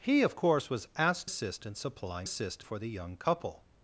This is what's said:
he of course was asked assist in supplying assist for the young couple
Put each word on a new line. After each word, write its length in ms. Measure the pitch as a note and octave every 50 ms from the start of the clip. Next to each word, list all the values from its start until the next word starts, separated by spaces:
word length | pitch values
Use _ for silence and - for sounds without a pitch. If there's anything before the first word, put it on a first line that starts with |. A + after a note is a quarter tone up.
| -
he 200 | A#3+ C#4 C#4+ B3+
of 120 | - -
course 360 | - - F3 D#3 C#3+ - -
was 180 | C3 A2 - - _
asked 340 | - D#3 E3+ F3+ - -
assist 400 | - - - A#2 G2 - - -
in 100 | A2 G#2
supplying 540 | - - C#3 - - - F#2 F2 F2
assist 400 | F#2 F#2 - - A2 F#2 - -
for 200 | - - A2+ G#2
the 100 | A2 A#2
young 280 | A2 F#2 E2+ F2 F2+
couple 500 | - - D#3+ F3 - - G#2+ - - - _ _ _